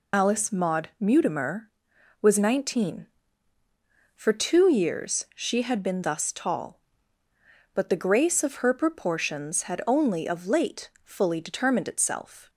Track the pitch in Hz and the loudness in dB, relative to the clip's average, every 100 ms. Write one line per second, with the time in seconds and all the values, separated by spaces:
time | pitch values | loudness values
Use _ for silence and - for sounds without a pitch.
0 | _ 202 196 214 - 185 175 160 160 _ | _ 2 2 2 -2 -2 0 -2 -4 _
1 | 202 294 285 151 131 196 - _ _ _ | 2 4 2 -2 -4 -6 -12 _ _ _
2 | _ _ 214 202 208 269 277 247 202 - | _ _ 4 4 2 0 -2 -2 -4 -6
3 | - _ _ _ _ _ _ _ _ _ | -16 _ _ _ _ _ _ _ _ _
4 | _ _ 240 220 - 330 381 247 165 - | _ _ -2 0 2 6 6 4 2 -2
5 | - - - - - 233 240 240 185 185 | -6 -6 -8 -10 -4 -2 -2 -2 -2 -2
6 | 170 151 - - 190 156 - _ _ _ | -2 -4 -6 -6 -4 -4 -6 _ _ _
7 | _ _ _ _ _ _ _ - 190 180 | _ _ _ _ _ _ _ -4 -2 -2
8 | 185 214 339 - 285 - 247 254 320 320 | 2 4 4 0 -2 0 0 2 -2 -2
9 | 185 165 - 147 147 165 - 175 - 277 | -4 -2 -4 -6 -6 -6 -4 -4 0 2
10 | 285 170 - 175 180 311 277 - - _ | 2 0 -4 -6 0 0 0 -6 -18 _
11 | _ - 185 165 160 - 254 240 147 - | _ -2 0 0 -6 -2 0 0 -2 -4
12 | - - - - - | -4 -4 -10 -20 -20